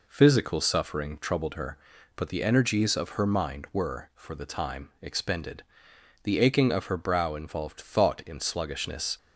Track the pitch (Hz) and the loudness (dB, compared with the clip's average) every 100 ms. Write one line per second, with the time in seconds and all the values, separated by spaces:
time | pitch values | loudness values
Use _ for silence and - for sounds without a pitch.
0 | _ - 147 131 - 78 - 82 73 76 | _ 8 8 8 0 -2 0 0 -2 -6
1 | 73 73 - 85 78 82 67 69 - - | -6 -8 -4 -2 -2 -6 -8 -10 -20 -20
2 | - - 85 90 87 123 120 104 107 - | -20 -8 -4 -2 2 4 4 2 0 0
3 | 87 - 101 101 76 69 - 98 80 62 | -4 -2 0 0 -2 -6 -6 -4 -4 -6
4 | - _ - 76 71 - 73 67 67 _ | -12 _ -14 -10 -8 -6 -6 -6 -14 _
5 | - - - 87 78 - - - - - | -8 -6 -4 -4 -6 -12 -18 -20 -20 -20
6 | - _ - 92 127 139 131 87 - 90 | -20 _ -2 4 4 6 2 2 -2 -4
7 | 92 90 82 76 80 82 76 - - - | 0 0 0 -4 -6 -6 -6 -10 -4 4
8 | 95 - - 73 - 87 80 71 - 71 | 4 2 -12 -8 -6 -4 -4 -6 -6 -6
9 | - - _ | -8 -8 _